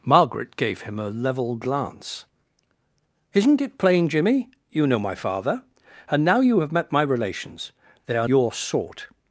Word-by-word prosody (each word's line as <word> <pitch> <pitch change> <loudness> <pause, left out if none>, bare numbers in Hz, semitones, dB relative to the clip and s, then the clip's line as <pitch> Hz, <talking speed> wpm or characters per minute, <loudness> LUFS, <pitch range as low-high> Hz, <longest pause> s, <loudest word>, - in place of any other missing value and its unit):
Margaret - - +4
gave - - -2
him 105 -1 -10
a 105 -1 -5
level 120 +1 -3
glance. 130 +4 -5 1.1
"Isn't 280 +8 +5
it 270 -1 -5
plain, 180 -3 +4
Jimmy? 225 - +2 0.2
You 155 -2 +1
know 125 -3 +3
my 100 -3 -4
father, 95 - -3 0.5
and 150 +1 +2
now 185 +7 +5
you 245 -7 +4
have 150 - -4
met 170 -1 -1
my 145 +1 +3
relations. 120 - -4 0.4
They 120 - -2
are 115 +1 0
your 130 -3 +3
sort." - - -5
145 Hz, 160 wpm, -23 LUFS, 120-185 Hz, 1.1 s, Isn't